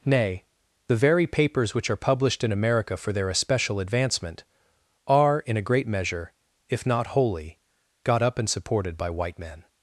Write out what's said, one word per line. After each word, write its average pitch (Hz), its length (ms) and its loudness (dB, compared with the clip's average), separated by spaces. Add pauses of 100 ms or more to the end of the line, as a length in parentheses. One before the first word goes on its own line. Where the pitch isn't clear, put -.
Nay, 110 420 0 (420)
the - 80 4
very 156 320 4
papers 131 480 0
which 113 160 -2
are 104 40 0
published 131 480 0
in 113 80 0
America 107 460 0
for - 160 -4
their 98 160 0
especial 104 500 -2
advancement, 95 640 -4 (640)
are, 147 360 4
in 113 160 -2
a 107 40 0
great 120 260 0
measure, 92 460 -4 (360)
if - 180 -4
not 120 200 0
wholly, 90 520 -2 (440)
got 117 200 2
up 123 160 0
and 110 100 -2
supported 92 480 -2
by 87 140 -4
white 87 280 -6
men. 82 280 -14 (180)